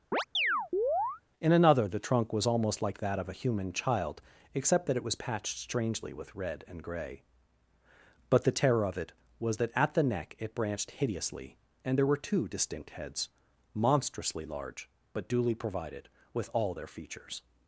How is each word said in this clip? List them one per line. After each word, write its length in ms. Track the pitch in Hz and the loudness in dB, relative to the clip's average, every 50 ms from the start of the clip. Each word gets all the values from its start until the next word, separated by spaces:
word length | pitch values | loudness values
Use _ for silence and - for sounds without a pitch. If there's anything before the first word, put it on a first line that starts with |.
| _ _ - - - _ _ - - 1077 1077 1077 831 659 - 392 453 539 622 740 880 1017 1077 1077 _ _ _ _ | _ _ -2 -2 -2 _ _ 0 2 2 2 0 0 0 0 2 2 2 2 2 0 0 -4 -8 _ _ _ _
In 100 | - 160 | 2 4
another 380 | 170 170 175 160 151 127 107 98 | 6 8 8 8 8 6 4 0
the 100 | 98 104 | -2 -6
trunk 320 | - - 131 120 113 - | 0 2 2 2 2 2
was 160 | - 107 101 | 0 0 2
almost 340 | 120 117 120 110 107 - - | 2 2 2 2 0 0 0
like 180 | 110 101 98 - | -2 -4 -2 -4
that 200 | 107 98 98 95 | -4 -2 -2 -2
of 80 | 90 | -4
a 120 | 92 90 - | -6 -8 -4
human 340 | - 131 113 101 95 92 - | -2 -2 0 0 -2 -4 -6
child, 480 | - - 135 123 101 85 76 71 - _ - - - - _ _ | -4 0 0 0 0 0 -2 -6 -10 _ -20 -20 -20 -20 _ _
except 340 | 139 131 - 180 175 175 | -4 2 2 2 2 2
that 100 | - 131 | 0 -2
it 60 | 123 110 | -2 -2
was 140 | 113 104 | -4 -6
patched 440 | - - - 113 104 - - - - | -4 -4 -6 -6 -4 -4 -8 -8 -8
strangely 540 | - - - 123 117 113 110 - - - | -10 -4 -2 0 0 0 -2 -4 -6 -8
with 220 | 71 - 73 - - | -10 -10 -12 -10 -8
red 280 | 98 92 87 78 - - - | -6 -6 -6 -6 -8 -10 -14
and 140 | 90 82 | -14 -12
grey. 400 | - 87 85 85 78 67 67 67 _ _ _ _ _ _ _ _ _ _ _ _ _ _ - - - - _ _ _ _ | -8 -8 -6 -6 -6 -8 -10 -14 _ _ _ _ _ _ _ _ _ _ _ _ _ _ -20 -20 -20 -20 _ _ _ _
But 160 | 131 123 - | 4 6 6
the 80 | 131 | 4
terror 320 | - - - 135 120 113 104 | 2 4 4 4 4 4 2
of 140 | 95 90 90 | 0 -2 -4
it 140 | 82 - - _ _ _ _ _ | -6 -8 -10 _ _ _ _ _
was 180 | 117 113 110 | -2 -2 0
that 160 | - 120 113 - | 0 -2 -2 2
at 200 | 123 143 151 - | 2 2 2 2
the 80 | 170 | 2
neck 340 | 151 131 110 87 78 _ - - | 2 2 0 -2 -6 _ -8 -8
it 160 | 110 107 _ | -8 -6 _
branched 380 | - 113 104 104 101 - - | -2 -2 -2 -2 -4 -6 -10
hideously, 680 | - - 147 123 95 80 - - 76 71 65 67 - _ _ _ _ _ - | -4 -4 -2 -2 -2 -4 -6 -6 -8 -10 -12 -12 -16 _ _ _ _ _ -4
and 140 | 135 131 | 0 2
there 100 | 131 139 | 2 4
were 120 | 139 147 | 2 2
two 320 | 135 - - 208 180 113 87 | 0 0 -2 0 0 0 -2
distinct 420 | - 92 - - 76 78 - - | -2 -4 -4 -4 -4 -10 -10 -12
heads, 380 | - - 76 69 65 - - - _ _ _ _ _ _ _ _ _ | -10 -10 -10 -8 -6 -8 -8 -8 _ _ _ _ _ _ _ _ _
monstrously 720 | 104 110 127 143 143 - - - - 82 - - 82 80 | 2 4 4 4 4 2 -2 -8 -6 -6 -6 -6 -6 -8
large, 420 | 76 76 71 69 64 - - - _ _ _ _ _ | -6 -8 -8 -8 -8 -10 -14 -16 _ _ _ _ _
but 160 | _ 110 92 - | _ -8 -2 0
duly 260 | 120 123 120 120 113 | 2 2 2 2 0
provided 540 | 113 - 107 92 90 82 76 71 69 - - _ _ _ _ | 0 -4 -4 -4 -4 -6 -6 -10 -12 -14 -16 _ _ _ _
with 160 | _ 120 110 - | _ -6 -6 -2
all 220 | - 117 110 95 87 | -2 -2 0 0 -2
their 140 | 78 76 - | -6 -10 -10
features. 540 | - - 78 - - - - - - - _ _ _ _ _ | -10 -12 -12 -12 -14 -16 -12 -14 -14 -14 _ _ _ _ _